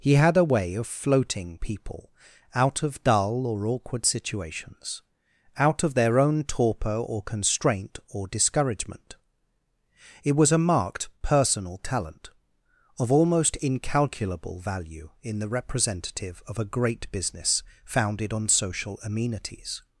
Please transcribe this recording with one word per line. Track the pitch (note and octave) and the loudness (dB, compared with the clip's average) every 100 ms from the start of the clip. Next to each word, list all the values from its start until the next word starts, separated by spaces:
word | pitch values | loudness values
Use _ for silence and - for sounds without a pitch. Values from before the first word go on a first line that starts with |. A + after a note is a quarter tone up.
He | C#3 | 6
had | C#3+ D#3+ | 6 6
a | E3+ | 6
way | E3+ A#2+ F2+ | 4 2 0
of | G2 A#2+ | -6 -8
floating | - C#3 C3+ B2+ G#2 F2 E2 | -6 2 2 2 -6 -8 -6
people | - G#2 - - - _ - _ _ | -6 -6 -8 -12 -16 _ -20 _ _
out | B2 C3+ - | 2 2 2
of | D3+ - | -4 0
dull | - G#2+ G2 A#2+ | 4 4 4 -2
or | B2+ G#2+ G#2+ | -2 -2 -2
awkward | B2 - B2+ | -2 -4 -2
situations, | - A#2 - G#2 D#2+ - - - - - _ _ _ _ _ - | 0 -2 -6 -6 -6 -10 -12 -16 -12 -12 _ _ _ _ _ 2
out | C#3+ D#3 | 2 2
of | E3 | 0
their | B2 A#2 B2 | 2 4 4
own | C#3+ D3+ | 4 2
torpor | D3 - A#2 G#2 A2 G#2+ | -2 2 2 2 -2 -2
or | - A2 | -4 -6
constraint | - G#2+ G2 - D3 G2+ G2 - _ | -4 -2 0 2 0 0 -6 -16 _
or | G#2 F#2+ | -8 -6
discouragement. | A2 - D3+ C3+ A2 - - _ - _ _ _ _ _ _ _ _ - - | 0 0 2 0 -2 -8 -10 _ -20 _ _ _ _ _ _ _ _ -20 -6
It | C#3+ | 0
was | C#3+ D3+ | 4 6
a | E3 | 6
marked | E3+ D#3 F#2 - - _ | 4 2 0 -6 -12 _
personal | - D3 C3 G#2+ F#2 F#2 | 2 4 4 0 -4 -8
talent, | - B2+ D#2 - - _ _ _ _ _ _ - | -4 -4 -6 -12 -20 _ _ _ _ _ _ -6
of | A#2 | 2
almost | C#3+ E3 E3+ D3+ - | 4 6 4 2 0
incalculable | C#3+ C3 - C#3+ C#3+ - G2+ F2 F2 F2 | -2 -2 0 0 0 -2 -6 -4 -8 -8
value | F#2+ F#2+ E2 D#2+ D#2 _ | -6 -6 -8 -14 -16 _
in | A#2 G#2+ | -8 -6
the | G#2 | -4
representative | B2 - B2+ A#2 F#2 - - G2 F2 - | -6 -4 -2 0 -2 -8 -10 -10 -12 -10
of | G#2 | -6
a | |
great | G#2 B2 A#2+ A#2 - | -4 0 0 -2 -8
business | G2+ - F2 - - - - | -4 -6 -4 -2 -2 -4 -20
founded | - C3 G#2+ G#2 G#2+ | -4 0 0 -2 -4
on | A2 G#2+ | -2 0
social | - G2 - G#2 G2 | 0 0 -6 -8 -10
amenities. | G#2 G#2+ A#2+ G#2+ - - - - _ _ | -6 -4 -4 -6 -10 -12 -12 -12 _ _